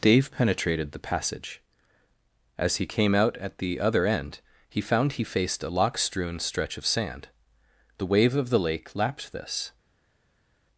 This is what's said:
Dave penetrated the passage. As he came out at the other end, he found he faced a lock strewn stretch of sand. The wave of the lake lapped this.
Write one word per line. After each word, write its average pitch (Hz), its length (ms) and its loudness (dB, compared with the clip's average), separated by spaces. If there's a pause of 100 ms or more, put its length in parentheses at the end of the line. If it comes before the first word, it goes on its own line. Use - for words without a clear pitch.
Dave 123 300 6
penetrated 82 600 0
the 78 80 -10
passage. - 640 -6 (960)
As 90 200 0
he 95 80 -2
came 101 300 2
out 104 220 2
at - 220 -10
the 90 200 -4
other 104 260 2
end, 82 340 -2 (280)
he - 120 -2
found 123 340 2
he 117 100 -2
faced - 380 -2
a 76 80 -4
lock 92 280 2
strewn 85 420 -4
stretch - 380 -4
of - 80 -10
sand. 71 420 -4 (720)
The 98 80 -4
wave 107 280 4
of 131 160 -2
the 120 100 4
lake 82 360 -4
lapped 113 360 -4
this. - 400 -10 (1040)